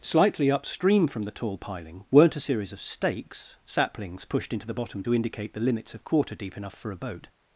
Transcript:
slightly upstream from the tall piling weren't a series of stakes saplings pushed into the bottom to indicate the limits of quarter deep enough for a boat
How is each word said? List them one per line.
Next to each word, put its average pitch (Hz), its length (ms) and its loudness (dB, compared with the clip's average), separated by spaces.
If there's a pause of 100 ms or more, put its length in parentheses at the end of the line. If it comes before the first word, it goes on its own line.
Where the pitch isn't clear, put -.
slightly 160 460 2
upstream 180 580 2
from 110 160 -4
the 101 80 -6
tall 101 280 -6
piling 87 500 -12
weren't 160 260 10
a 151 40 -6
series 110 340 -2
of 98 80 -12
stakes - 840 -6
saplings 95 580 -4
pushed - 300 -4
into 107 120 -4
the 110 80 -6
bottom 107 300 -6
to 117 140 2
indicate 113 400 -2
the 110 60 -6
limits 117 340 0
of - 100 -16
quarter 147 300 0
deep 95 200 -10
enough 98 200 -10
for - 160 -8
a 95 60 -8
boat 104 320 -8 (260)